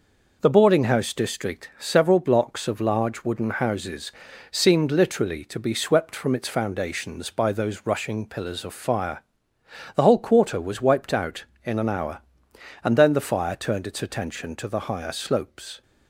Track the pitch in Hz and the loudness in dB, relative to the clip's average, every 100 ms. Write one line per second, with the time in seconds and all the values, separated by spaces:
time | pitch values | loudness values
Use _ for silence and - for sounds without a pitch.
0 | _ _ _ _ 156 190 214 175 120 120 | _ _ _ _ 4 6 6 6 4 2
1 | 101 - 110 - 95 85 - _ - 165 | 0 -4 -4 -4 -8 -8 -16 _ 0 2
2 | 160 185 139 120 - - - 107 110 107 | 4 2 4 2 2 -6 -6 -2 0 2
3 | 117 113 120 113 110 - 120 101 82 76 | 0 -2 -6 -4 -4 -2 -2 -2 -6 -10
4 | - - - - - - 190 165 151 151 | -14 -16 -20 -20 -12 2 4 4 2 2
5 | 175 - 101 78 73 120 113 110 - 156 | 2 0 -4 -4 -10 -6 -4 -4 2 2
6 | 165 - 139 123 - 127 107 95 87 - | 2 -6 -2 -2 -2 -4 -2 -4 -6 -6
7 | - 82 87 - 110 104 107 101 - 101 | -10 -12 -8 -2 0 0 -4 -4 -4 -4
8 | - 110 104 - 87 87 90 - - 113 | -4 -6 -6 -8 -8 -8 -10 -8 -2 -2
9 | 87 78 _ _ _ _ _ - - - | -2 -8 _ _ _ _ _ -20 -4 4
10 | 147 233 - 233 - 92 87 104 127 135 | 6 4 4 4 4 -2 -6 0 2 2
11 | - 123 82 - - _ - 110 113 98 | 2 -2 -2 -8 -18 _ -6 -2 -2 -2
12 | 76 78 _ _ _ _ - - - 117 | -6 -8 _ _ _ _ -20 -6 0 6
13 | 151 143 - 101 87 95 - 101 98 - | 6 4 -2 -2 -2 -4 -4 -4 -4 -8
14 | 104 - 82 - 156 127 107 104 - 95 | -8 -6 -8 -8 -10 -10 -6 -6 -4 -6
15 | 76 - - 120 - - - - _ _ | -6 -10 -4 -4 -4 -16 -18 -20 _ _